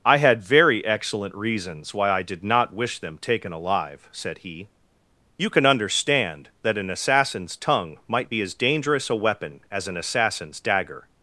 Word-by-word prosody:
'I -, -, +7 dB
had 115 Hz, -7 st, +5 dB
very 90 Hz, -, +6 dB
excellent 105 Hz, -2 st, -3 dB
reasons 100 Hz, -7 st, -5 dB
why 100 Hz, -1 st, +1 dB
I 95 Hz, -2 st, +1 dB
did 95 Hz, 0 st, -10 dB
not 120 Hz, +1 st, +2 dB
wish 120 Hz, +4 st, -4 dB
them 80 Hz, -2 st, -11 dB
taken 115 Hz, -3 st, -3 dB
alive,' 80 Hz, -4 st, -4 dB
said -, -, -8 dB
he. 90 Hz, +2 st, -14 dB, 0.7 s
'You 215 Hz, +6 st, -1 dB
can 160 Hz, -4 st, +4 dB
understand 115 Hz, -, +2 dB
that 110 Hz, -1 st, 0 dB
an 95 Hz, -2 st, -4 dB
assassin's 135 Hz, -2 st, +1 dB
tongue 75 Hz, -, -1 dB
might 120 Hz, +2 st, -2 dB
be 115 Hz, -2 st, -2 dB
as 90 Hz, -4 st, -5 dB
dangerous 145 Hz, +1 st, +1 dB
a -, -, +1 dB
weapon 105 Hz, -10 st, -3 dB
as -, -, -5 dB
an -, -, -7 dB
assassin's -, -, -2 dB
dagger. -, -, -2 dB
105 Hz, 170 wpm, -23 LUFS, 90-120 Hz, 0.7 s, I